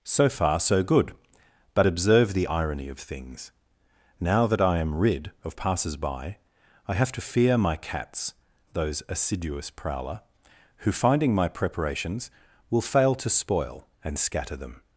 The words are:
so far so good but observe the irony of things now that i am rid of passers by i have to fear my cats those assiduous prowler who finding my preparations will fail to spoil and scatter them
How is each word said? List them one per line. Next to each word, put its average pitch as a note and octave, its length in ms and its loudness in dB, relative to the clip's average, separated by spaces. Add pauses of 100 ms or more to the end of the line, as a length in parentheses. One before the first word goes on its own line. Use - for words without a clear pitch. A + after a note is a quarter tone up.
so - 260 4
far D#2+ 300 2
so F#2+ 240 2
good A#2+ 300 2 (600)
but G2 140 4
observe G2 480 4
the F#2 140 0
irony D2+ 420 -2
of C2+ 100 -12
things B1+ 540 -14 (680)
now G2 260 4
that G#2+ 140 2
i F2+ 180 4
am D#2+ 160 0
rid D#2+ 380 0 (120)
of D#2+ 120 -8
passers F2 400 -2
by D2 420 -6 (480)
i G2+ 80 -4
have B2+ 180 0
to - 80 -8
fear B2 380 2
my E2+ 180 2
cats - 580 -10 (380)
those D#2 360 -2
assiduous E2 600 -6
prowler C#2 520 -6 (560)
who G#2 140 0
finding C3+ 420 2
my F2+ 140 2
preparations E2+ 840 -4 (400)
will A#2 100 2
fail C3+ 360 2
to - 120 -6
spoil C#2+ 600 -4 (160)
and D2 140 -4
scatter - 380 -4
them C2 260 -14 (140)